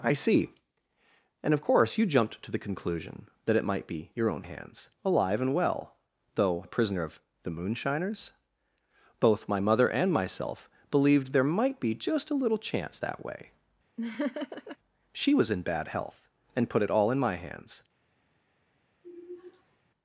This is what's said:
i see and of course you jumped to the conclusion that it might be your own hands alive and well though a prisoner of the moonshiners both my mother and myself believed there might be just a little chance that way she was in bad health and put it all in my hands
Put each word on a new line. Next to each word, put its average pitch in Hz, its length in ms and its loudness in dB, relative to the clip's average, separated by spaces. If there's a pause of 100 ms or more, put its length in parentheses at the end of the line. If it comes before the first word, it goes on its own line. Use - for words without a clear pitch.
i 120 100 2
see 143 360 2 (920)
and 151 100 2
of 143 80 0
course 196 340 4
you 214 120 4
jumped 127 340 2
to - 80 -16
the 110 80 -4
conclusion - 720 -6 (160)
that 110 100 4
it 110 80 4
might 98 220 -2
be - 300 -8
your 113 160 2
own 76 100 -4
hands - 480 -14 (140)
alive 113 380 2
and 131 120 0
well - 440 -2 (360)
though 92 280 2
a - 100 -20
prisoner 98 300 0
of 78 180 -8 (220)
the 90 80 -6
moonshiners 139 840 -4 (880)
both 110 300 4
my 101 100 2
mother 110 300 4
and 165 200 0
myself - 600 -4 (200)
believed 139 440 4
there 131 100 6
might 220 360 0
be 113 140 0
just - 360 -2
a 285 100 0
little 226 160 0
chance - 420 -6
that - 280 -6
way - 240 -12 (1600)
she - 220 2
was 113 160 4
in 92 100 0
bad 80 280 -4
health - 420 -8 (240)
and 120 160 0
put 113 100 2
it 101 80 0
all 104 220 2
in 135 80 0
my 110 160 0
hands - 480 -12 (2250)